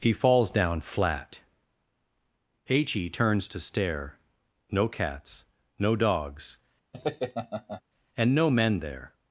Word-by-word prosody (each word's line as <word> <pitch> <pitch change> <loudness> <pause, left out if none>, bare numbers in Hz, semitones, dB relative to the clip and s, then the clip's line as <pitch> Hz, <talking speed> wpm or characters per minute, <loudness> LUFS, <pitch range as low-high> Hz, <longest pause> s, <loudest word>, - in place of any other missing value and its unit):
He 115 - +4
falls 125 -3 +5
down 85 -3 +1
flat. 75 - -3 1.3
H)e 130 - +1
turns 105 -3 +2
to 95 - -8
stare, 75 -5 -3 0.5
No 100 +3 +2
cats, 80 -11 -6 0.3
no 105 +2 +2
dogs, 75 -10 -1 1.6
and 120 +3 +3
no 160 +1 +4
men 115 -6 +3
there. 65 -6 -10
100 Hz, 105 wpm, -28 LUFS, 80-115 Hz, 1.6 s, falls